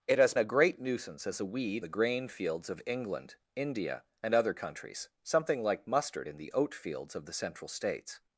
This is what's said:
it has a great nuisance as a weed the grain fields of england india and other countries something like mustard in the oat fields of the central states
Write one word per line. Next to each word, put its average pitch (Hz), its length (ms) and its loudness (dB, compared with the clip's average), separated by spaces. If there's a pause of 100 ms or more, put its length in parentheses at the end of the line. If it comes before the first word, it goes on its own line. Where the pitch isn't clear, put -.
it 131 120 6
has 127 180 8
a 113 80 6
great 139 340 4
nuisance 120 460 -4
as 98 160 -4
a 104 40 0
weed 98 400 -2
the 85 80 -8
grain 120 400 2
fields 85 400 -2
of 87 180 -6
england 104 480 -4 (200)
india 104 500 -4 (180)
and 110 100 2
other 110 200 4
countries - 560 -10 (140)
something 156 400 2
like 104 260 0
mustard 120 400 0
in 76 100 -10
the 76 160 -10
oat 139 220 0
fields 71 400 -8
of 80 100 -6
the - 80 -12
central 90 360 -8
states - 520 -6 (160)